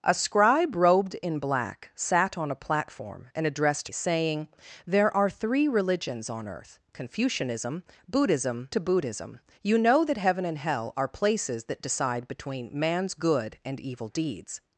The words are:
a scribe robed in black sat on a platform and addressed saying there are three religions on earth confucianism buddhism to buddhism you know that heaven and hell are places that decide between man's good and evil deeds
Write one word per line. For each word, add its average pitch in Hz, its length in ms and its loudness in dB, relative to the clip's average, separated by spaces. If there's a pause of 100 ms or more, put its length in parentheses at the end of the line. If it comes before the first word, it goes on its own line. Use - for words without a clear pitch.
a 180 120 4
scribe 240 600 4
robed 180 400 6
in 165 220 -4
black 135 560 -2
sat 185 420 0
on 156 140 -4
a 139 60 -2
platform 117 800 -6
and 160 100 -2
addressed 147 460 0
saying 160 560 -2 (400)
there 202 280 4
are 202 140 4
three 262 380 0
religions 185 600 0
on 113 200 -6
earth 80 320 -14 (120)
confucianism 135 920 -4 (240)
buddhism 135 640 0
to 220 80 -2
buddhism 135 640 -2 (200)
you 214 160 2
know 240 280 6
that 285 120 -2
heaven 185 260 2
and 165 140 -4
hell 131 400 -2
are 135 100 0
places 202 580 -2
that - 160 -8
decide 127 460 -2
between 131 440 -8
man's 170 420 -2
good 147 500 0
and 135 160 -6
evil 120 280 -8
deeds 139 540 -6 (160)